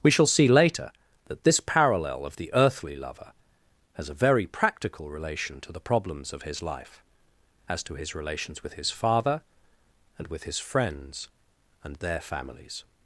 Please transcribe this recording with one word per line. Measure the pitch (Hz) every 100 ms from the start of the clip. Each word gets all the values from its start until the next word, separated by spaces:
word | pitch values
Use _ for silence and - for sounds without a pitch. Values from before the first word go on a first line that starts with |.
We | 151
shall | - 151
see | - 139
later | 131 165 - 65 _ _ _ _
that | -
this | 160 165
parallel | - 160 143 95 76 65
of | 71
the | - -
earthly | 123 135 - 76
lover | 69 65 - - _ _ _ _ _ _
has | - 76
a |
very | 73 131 127 90
practical | - 214 - - - 76
relation | 76 80 76 - 67
to | -
the | 78
problems | - 117 92 71 65
of | 71
his | 76 71
life, | 85 69 - - _ _ _ _ _ _ -
as | 87
to | -
his | 71 76
relations | 80 76 76 - 78
with | 76
his | - 71
father | - 113 113 127 151 _ _ _ _ _ _ _ -
and | 76
with | 78
his | - -
friends | - 135 110 71 67 - - _ _ _ _ _
and | 76 71
their | 87 82
families. | - 71 65 62 - - _ _